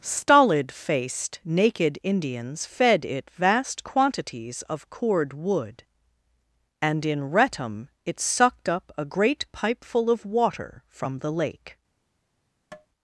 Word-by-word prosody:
Stolid 240 - +5
faced, 130 -6 -4
naked 175 -2 +2
Indians 145 -7 -4
fed 235 -8 +3
it 135 0 -7
vast 195 +9 +1
quantities 135 - -1
of 155 -2 -8
cord 175 - -1
wood, 150 - -4 1.0
and 155 0 0
in 150 -1 -1
retum 140 - 0 0.2
it 170 - -5
sucked 245 -6 +3
up 170 +2 -4
a 150 - -3
great 205 - 0
pipeful 235 +1 -2
of 235 -2 +2
water 200 - -2
from 130 -1 -8
the 150 +2 -4
lake. 155 -7 -5
165 Hz, 115 wpm, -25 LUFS, 140-220 Hz, 1.0 s, Stolid